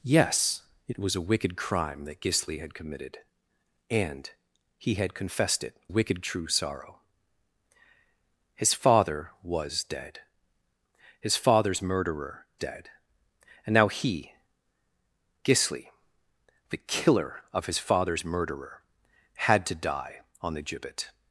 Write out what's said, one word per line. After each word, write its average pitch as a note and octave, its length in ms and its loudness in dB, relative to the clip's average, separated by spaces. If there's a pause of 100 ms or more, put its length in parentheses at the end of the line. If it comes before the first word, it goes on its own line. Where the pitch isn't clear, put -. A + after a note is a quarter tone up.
Yes, - 600 2 (240)
it - 100 -4
was F#2+ 180 0
a F#2 60 0
wicked F#2 340 2
crime D2+ 500 -2
that D2 180 -12
Gisli D#2+ 400 -2
had D2+ 120 -12
committed, C#2+ 460 -10 (720)
and D#2+ 400 -2 (460)
he A2+ 180 0
had F#2+ 180 -2
confessed - 480 -2
it - 140 -10 (120)
wicked F#2+ 340 0
true F2 260 -6
sorrow. - 540 -4 (1500)
His - 180 0
father E2+ 600 4 (100)
was E2 400 -4
dead; C#2 380 -10 (1000)
his - 160 0
father's G#2+ 460 4
murderer F2 720 -4
dead; - 340 -10 (760)
and A2 80 -2
now A2 140 10
he, G2+ 460 -4 (1080)
Gisli, - 440 2 (840)
the - 80 -6
killer - 600 2 (140)
of F#2 140 -2
his F2 140 -4
father's F2+ 440 2
murderer, D#2+ 600 -4 (680)
had G#2 160 6
to F2+ 100 -4
die C#2+ 460 -6 (180)
on E2 140 -4
the D2+ 80 -6
gibbet. - 480 -10 (220)